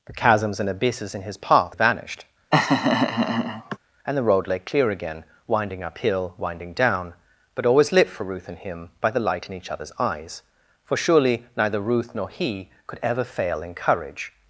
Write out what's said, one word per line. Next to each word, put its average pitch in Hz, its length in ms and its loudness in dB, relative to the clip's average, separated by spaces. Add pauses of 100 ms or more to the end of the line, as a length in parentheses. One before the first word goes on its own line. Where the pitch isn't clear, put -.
The - 80 -16
chasms 107 460 4
and 104 80 0
abysses 101 460 -2
in 104 80 -8
his 98 160 -10
path 95 380 2
vanished, - 540 -2 (1800)
and 139 100 -2
the 135 80 0
road 98 240 4
lay 92 120 -2
clear 127 320 0
again, 82 340 -6 (220)
winding 101 360 -2
uphill, 92 540 -2
winding 87 380 -8
down, 92 400 0 (400)
but 120 100 -4
always 139 260 6
lit 185 180 6
for - 140 -10
Ruth 92 240 -8
and 90 120 -12
him 85 320 -10 (100)
by 110 80 2
the 120 120 0
light 90 260 -2
in 98 80 -10
each 87 160 -12
other's 76 260 -10
eyes. 85 460 -4 (420)
For 131 120 0
surely 127 500 4 (100)
neither 107 240 0
Ruth 117 320 0
nor 98 160 -6
he 104 400 -6 (160)
could - 160 -12
ever 123 240 -2
fail 87 380 -4
in 87 100 -10
courage! 80 580 -2 (180)